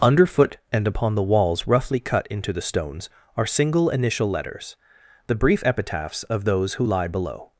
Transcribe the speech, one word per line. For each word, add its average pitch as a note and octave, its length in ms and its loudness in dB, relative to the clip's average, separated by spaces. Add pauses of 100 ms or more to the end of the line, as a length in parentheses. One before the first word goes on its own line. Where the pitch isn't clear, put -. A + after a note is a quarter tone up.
Underfoot C#3+ 560 4 (140)
and G#2+ 160 0
upon G#2+ 260 0
the G#2 80 0
walls F#2+ 440 2
roughly B2 340 0
cut - 280 -2
into G#2 260 -6
the E2+ 80 -4
stones, D#2 480 -6 (260)
are A2+ 100 0
single D#3 440 0
initial A#2+ 400 0
letters, - 480 -8 (500)
the A#2+ 80 0
brief G#2+ 300 2
epitaphs D#2+ 580 -4
of G#2+ 200 -4
those G2 300 0
who B2 120 -2
lie F#2 240 0
below. E2+ 420 -6 (100)